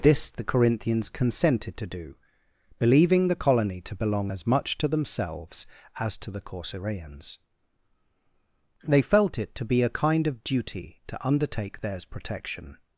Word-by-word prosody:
This 150 +1 +7
the 115 - -9
Corinthians 115 -2 +2
consented 125 +1 +3
to - - -5
do. 85 -3 -12 0.6
Believing 175 +10 +5
the 180 - +1
colony 110 - 0
to 90 - -7
belong 100 -1 -3
as 95 -3 -7
much 135 +4 +1
to 150 - 0
themselves 90 - +1 0.3
as 110 -3 +2
to 110 - -5
the 100 0 -9
Corcyraeans, 90 -4 -5 1.5
they 145 -3 +5
felt 205 +1 +3
it 110 - -6
to 125 - -5
be 125 +2 +2
a 120 - +2
kind 155 +6 0
of 135 -8 -4
duty 125 -5 -3
to - - -9
undertake 135 -8 -2
theirs 95 -5 -4
protection. 70 - -9
115 Hz, 150 wpm, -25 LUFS, 100-145 Hz, 1.5 s, This